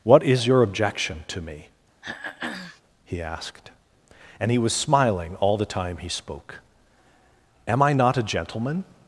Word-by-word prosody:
'What 155 - +9
is 130 -3 +3
your 130 -1 +7
objection 100 -1 -2
to - - -7
me?' 75 -2 -15 1.4
he 90 -2 -7
asked, 80 0 -11 0.7
and 120 - -1
he 120 - +3
was 115 -1 +1
smiling 110 - +2
all 100 +2 +3
the 105 - -1
time 90 -3 -6
he 90 0 -12
spoke. - - -9 1.1
'Am - - +1
I 145 +1 +6
not 130 -1 +4
a 125 - +1
gentleman?' 125 - -4
110 Hz, 145 wpm, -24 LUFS, 90-130 Hz, 1.4 s, What